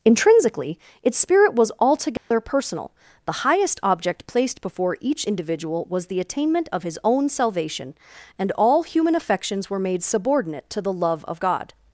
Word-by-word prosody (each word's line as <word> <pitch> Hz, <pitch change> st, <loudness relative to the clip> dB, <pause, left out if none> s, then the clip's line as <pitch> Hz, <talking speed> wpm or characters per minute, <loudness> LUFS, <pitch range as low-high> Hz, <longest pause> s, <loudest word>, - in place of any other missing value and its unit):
Intrinsically, 405 Hz, -, +5 dB, 0.2 s
its 250 Hz, -1 st, +1 dB
spirit 395 Hz, +6 st, +6 dB
was 230 Hz, -2 st, +3 dB
altogether 270 Hz, -2 st, +1 dB
personal; 275 Hz, +5 st, -4 dB, 0.4 s
the -, -, -4 dB
highest 365 Hz, 0 st, +3 dB
object 180 Hz, -2 st, 0 dB
placed 245 Hz, 0 st, -1 dB
before 180 Hz, -1 st, -3 dB
each 300 Hz, +5 st, -2 dB
individual 165 Hz, -4 st, -4 dB
was 180 Hz, -1 st, -3 dB
the 185 Hz, 0 st, -3 dB
attainment 310 Hz, -, -1 dB
of 180 Hz, 0 st, -4 dB
his 170 Hz, -2 st, -7 dB
own 260 Hz, +6 st, +3 dB
salvation, 165 Hz, -, -3 dB, 0.4 s
and 190 Hz, +1 st, -2 dB
all 265 Hz, +10 st, +4 dB
human 325 Hz, 0 st, +1 dB
affections 200 Hz, -, -2 dB
were 195 Hz, -1 st, -3 dB
made 185 Hz, -2 st, -2 dB
subordinate 225 Hz, -, -1 dB
to 210 Hz, -, -6 dB
the 195 Hz, 0 st, -2 dB
love 165 Hz, -3 st, -2 dB
of 170 Hz, -1 st, -9 dB
God. 185 Hz, -2 st, -2 dB
210 Hz, 160 wpm, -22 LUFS, 180-280 Hz, 0.4 s, spirit